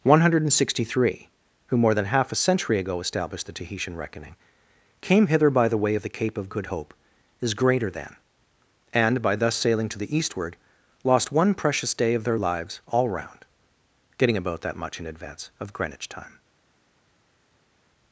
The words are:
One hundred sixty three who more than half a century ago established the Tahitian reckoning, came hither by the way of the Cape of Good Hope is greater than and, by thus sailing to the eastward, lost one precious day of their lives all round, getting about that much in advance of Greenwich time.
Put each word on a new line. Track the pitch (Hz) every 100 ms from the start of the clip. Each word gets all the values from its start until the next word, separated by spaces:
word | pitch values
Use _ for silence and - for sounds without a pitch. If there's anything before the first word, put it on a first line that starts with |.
One | 127 156
hundred | 170 165 151
sixty | - 131 - 113
three | 127 117 - - _ _ _ _
who | 123
more | 113
than | 104
half | 98 135 131
a | -
century | - 185 - 104
ago | 92 90
established | 87 - 82 92
the | -
Tahitian | 85 87 95 -
reckoning, | 85 73 - 73 - _ _ _ _ _ _
came | - 190 185
hither | 151 147
by | 131 117
the | 110
way | 107
of | 107
the | 104
Cape | - 113 104
of | 98
Good | 110 98
Hope | 85 76 - _ _ _ _
is | 120
greater | 107 127 127 104
than | 82 71 - _ _ _ _ _ _ _
and, | 120 113 123
by | 113 104
thus | 117
sailing | - 120 110 110
to | 104
the | 104 151
eastward, | 156 95 85 87 _ _ _ _
lost | 127 127 -
one | 147 196
precious | 196 151 139 -
day | - 117
of | 117
their | 113 113
lives | 92 87 85 - -
all | 120 127
round, | 87 - - - _ _ _ _ _ _ -
getting | 123 107
about | 90 82
that | 90 90
much | 80 -
in | 82
advance | 78 76 76 - _
of | 101
Greenwich | - 85 71 -
time. | - - - _ _ _ _ _ _ _ _ _ _ _ _ _ _ _ _ _